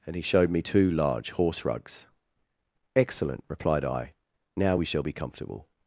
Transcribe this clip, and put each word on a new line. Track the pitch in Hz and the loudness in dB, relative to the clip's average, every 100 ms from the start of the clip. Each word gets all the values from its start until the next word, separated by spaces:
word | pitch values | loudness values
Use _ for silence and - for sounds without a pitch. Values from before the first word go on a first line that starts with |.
And | - | -8
he | 87 | -6
showed | - 95 87 | 2 4 6
me | 85 | 2
two | - 101 95 | 2 4 4
large | 80 71 60 - | 4 0 0 -6
horse | - 85 - 67 | 0 0 0 -4
rugs. | 58 - - - _ _ _ _ _ _ _ _ 131 | -4 -8 -14 -14 _ _ _ _ _ _ _ _ 0
"Excellent," | 123 - 73 64 _ | 2 0 -4 -6 _
replied | - 82 76 | -4 0 0
I; | 69 62 62 _ _ _ _ - | 0 -4 -8 _ _ _ _ -2
"now | 95 | 0
we | 90 | 0
shall | 82 76 | 0 -2
be | 71 | -4
comfortable." | - 65 - 50 50 - _ | -6 -10 -10 -12 -12 -16 _